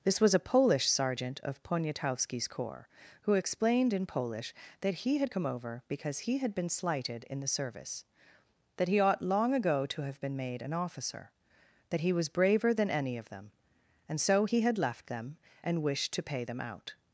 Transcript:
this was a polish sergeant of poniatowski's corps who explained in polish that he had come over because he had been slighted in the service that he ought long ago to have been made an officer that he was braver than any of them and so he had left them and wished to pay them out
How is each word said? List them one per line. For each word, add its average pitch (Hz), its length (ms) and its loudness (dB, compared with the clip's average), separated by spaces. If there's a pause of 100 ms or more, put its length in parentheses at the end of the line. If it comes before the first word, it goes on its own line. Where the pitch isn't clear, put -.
this - 160 2
was 214 140 8
a 185 60 6
polish 240 500 4
sergeant 127 540 0
of 135 180 -6
poniatowski's 151 840 -2
corps 98 400 -8 (360)
who 208 120 4
explained 233 580 2
in 190 140 -2
polish 120 440 -4 (300)
that 190 140 0
he 277 240 0
had 269 120 0
come 175 160 -2
over 123 440 -4
because 147 300 -4
he 254 180 -2
had 247 160 -2
been 175 160 -2
slighted 131 600 -4
in 139 120 -4
the 139 60 -4
service 117 580 -6 (720)
that 180 100 2
he 202 100 4
ought 196 220 4
long 208 340 2
ago 160 340 2
to - 120 -6
have 139 220 -6
been 139 160 -4
made 123 240 -4
an 131 100 -6
officer 170 600 -6 (580)
that 165 100 0
he 180 140 2
was 170 160 0
braver 208 420 4
than 214 180 2
any 131 280 0
of 110 100 -10
them 101 240 -14 (560)
and 156 140 -2
so 196 240 4
he 233 160 2
had 226 180 2
left 135 300 -2
them 123 280 -6 (280)
and 170 180 2
wished 143 300 0
to - 180 -6
pay 127 140 -2
them 120 160 -6
out 117 360 -10 (180)